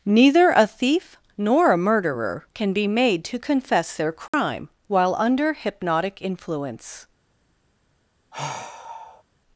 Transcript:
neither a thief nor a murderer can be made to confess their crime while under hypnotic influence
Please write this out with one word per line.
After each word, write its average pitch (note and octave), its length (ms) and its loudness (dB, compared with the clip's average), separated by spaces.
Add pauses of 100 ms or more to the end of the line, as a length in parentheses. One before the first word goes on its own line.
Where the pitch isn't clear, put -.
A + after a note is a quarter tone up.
neither C#4 460 6
a A3 160 6
thief C4+ 540 -4 (180)
nor B3 340 2
a F3+ 60 4
murderer D#3+ 680 -2 (100)
can G3+ 180 -2
be G#3 140 -2
made G#3 380 0
to B3 140 -8
confess B3 580 -2
their D#3 140 -2
crime D#3+ 580 -6 (180)
while F#3 320 2
under C4 340 0
hypnotic F#3 720 -4
influence D3 800 -8 (2500)